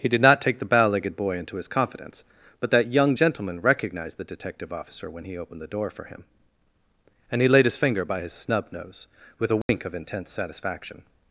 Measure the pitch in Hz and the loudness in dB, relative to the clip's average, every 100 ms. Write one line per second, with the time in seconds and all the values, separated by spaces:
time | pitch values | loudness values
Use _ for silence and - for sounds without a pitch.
0 | 123 117 131 139 143 117 - 120 110 101 | 2 6 6 6 2 -2 2 4 6 2
1 | 95 82 98 90 82 95 - 131 120 - | -2 -2 -2 -2 -6 -10 -4 -2 -2 -4
2 | - - - _ - _ 120 120 117 131 | -16 -18 -20 _ -20 _ 4 4 4 4
3 | 143 127 160 - 98 87 110 139 104 87 | 4 4 2 2 -8 0 2 2 -2 -6
4 | 80 - 87 87 95 - 85 85 - - | -10 -10 -12 -8 -10 -10 -10 -10 -10 -12
5 | 87 82 90 90 85 82 78 104 104 - | -12 -12 -10 -10 -10 -12 -8 -4 -6 -8
6 | - - - _ _ _ _ _ _ _ | -16 -18 -20 _ _ _ _ _ _ _
7 | _ _ _ 120 127 135 123 - 139 101 | _ _ _ 2 6 6 6 2 0 0
8 | 90 92 87 - - 110 - 90 87 - | -2 -4 -6 -10 -2 -2 -2 -12 -12 -16
9 | - _ - _ 113 110 - 110 90 85 | -20 _ -20 _ 0 2 2 0 -2 -8
10 | 78 104 87 - 90 78 98 87 - - | -6 -8 -6 -6 -8 -6 -6 -6 -10 -16
11 | _ _ _ | _ _ _